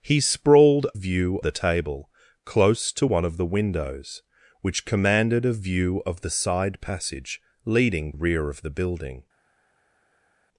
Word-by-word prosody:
He 145 0 +2
sprawled 145 +1 +6
view 95 -2 -3
the - - -2
table 85 -6 -3 0.3
close 105 +4 +2
to 140 - 0
one 90 -11 +2
of 85 -1 -5
the 90 - -1
windows 85 -8 -4 0.4
which - - -3
commanded 110 +4 +2
a 125 - +2
view 95 -2 -3
of 90 0 -6
the - - -7
side 95 +1 -1
passage 65 -1 -7 0.2
leading 110 -10 +1
rear 80 0 -2
of 70 0 -12
the 80 - -9
building. 80 -6 -6
90 Hz, 135 wpm, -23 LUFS, 85-110 Hz, 0.4 s, sprawled